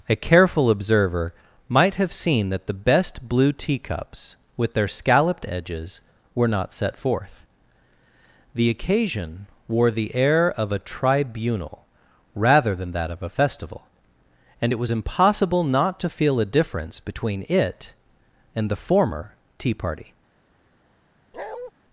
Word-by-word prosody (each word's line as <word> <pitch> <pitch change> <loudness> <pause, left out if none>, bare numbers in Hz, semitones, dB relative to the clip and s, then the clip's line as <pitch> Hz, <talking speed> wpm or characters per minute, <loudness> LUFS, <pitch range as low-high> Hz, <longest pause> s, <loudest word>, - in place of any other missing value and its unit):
A 110 - +4
careful 165 -3 +5
observer 100 -5 +1 0.4
might 175 +10 +5
have 195 -3 -1
seen 115 - +2
that 95 0 -5
the 105 - -3
best 125 - +1
blue 130 +4 +3
teacups 145 -2 -5 0.2
with 115 -1 -2
their 105 -2 +1
scalloped 145 - +2
edges 85 -1 -8 0.3
were 120 -1 +3
not 100 -5 -2
set - - -3
forth. - - -4 1.2
The 115 0 +2
occasion 110 - -2 0.2
wore 120 +1 +3
the 110 0 -4
air 155 +7 +4
of 110 -3 -4
a 100 - -1
tribunal 120 -4 -2 0.5
rather 115 -1 +4
than 90 -1 -8
that 85 0 -4
of 85 - -11
a 85 - -6
festival, 140 -1 -2 0.7
and 120 +1 +1
it 120 - -2
was 120 -1 -2
impossible 180 - +2
not 145 +7 +1
to 175 - -2
feel 145 -6 +1
a 110 - +1
difference 100 - -2
between 100 -4 -6
it - - -1 0.6
and 110 -2 -3
the 105 - -1
former 190 - 0 0.2
tea - - -1
party. - - -8
120 Hz, 135 wpm, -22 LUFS, 100-150 Hz, 1.2 s, careful